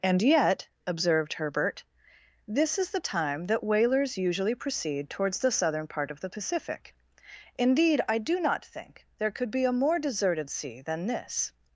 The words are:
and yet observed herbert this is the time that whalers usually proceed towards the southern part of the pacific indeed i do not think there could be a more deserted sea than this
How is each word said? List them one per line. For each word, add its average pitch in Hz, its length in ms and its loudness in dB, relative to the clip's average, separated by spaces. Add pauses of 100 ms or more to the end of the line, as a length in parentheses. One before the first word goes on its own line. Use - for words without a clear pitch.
and 185 200 4
yet 233 440 4 (200)
observed 160 460 0
herbert 151 500 -2 (640)
this 277 320 0
is 370 100 -2
the 370 100 -2
time 160 460 -2
that 214 180 0
whalers 240 540 2
usually 190 380 0
proceed 147 560 -4
towards 196 260 -2
the 262 140 2
southern 156 340 0
part 147 240 -4
of 147 120 -10
the 185 80 -6
pacific - 680 -6 (600)
indeed 262 540 4
i 220 80 0
do 302 220 0
not 269 260 0
think - 400 -16 (140)
there 214 100 0
could 220 220 -4
be 262 120 2
a 254 80 2
more 277 280 2
deserted 190 500 0
sea 127 320 -8
than 160 240 -4
this - 480 -4 (220)